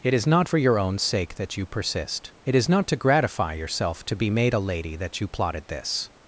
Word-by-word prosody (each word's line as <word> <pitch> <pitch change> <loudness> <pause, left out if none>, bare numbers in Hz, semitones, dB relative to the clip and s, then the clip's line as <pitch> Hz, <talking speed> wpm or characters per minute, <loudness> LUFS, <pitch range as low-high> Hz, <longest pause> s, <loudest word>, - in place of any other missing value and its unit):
"It 125 - +2
is 120 - +1
not 165 +3 +5
for 165 - +2
your 125 -6 +4
own 95 0 -1
sake 90 -5 0
that 95 -1 -6
you 95 -2 -4
persist? - - -4
It 130 - -1
is 130 +4 +5
not 195 +2 +4
to 155 - +1
gratify 135 - +2
yourself 80 +1 -4
to - - -3
be 110 0 -1
made 120 +2 +3
a 110 - +2
lady 85 -4 -5
that - - -6
you - - -2
plotted - - -4
this? - - -3
110 Hz, 240 wpm, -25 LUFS, 95-135 Hz, -, not